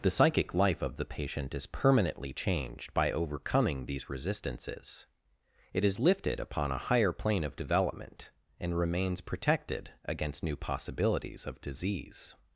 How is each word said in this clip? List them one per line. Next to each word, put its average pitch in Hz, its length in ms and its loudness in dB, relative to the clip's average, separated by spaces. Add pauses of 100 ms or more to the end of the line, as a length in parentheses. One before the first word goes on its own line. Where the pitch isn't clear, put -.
The 95 100 4
psychic - 440 4
life 92 260 2
of 67 140 -2
the 71 100 -4
patient 71 480 -6
is 69 140 -2
permanently 98 680 2
changed 67 640 -4
by 78 160 4
overcoming 73 760 0
these 69 240 -4
resistances, - 960 -2 (680)
it 101 120 2
is 101 140 4
lifted 120 400 2
upon 69 320 -2
a 65 80 -2
higher 110 340 2
plane 104 300 0
of 73 120 -4
development - 760 -2 (280)
and 87 160 -2
remains 87 460 0
protected - 680 -2 (140)
against 76 380 -2
new 78 120 0
possibilities 71 880 -2
of 69 160 -8
disease. 71 720 -4 (220)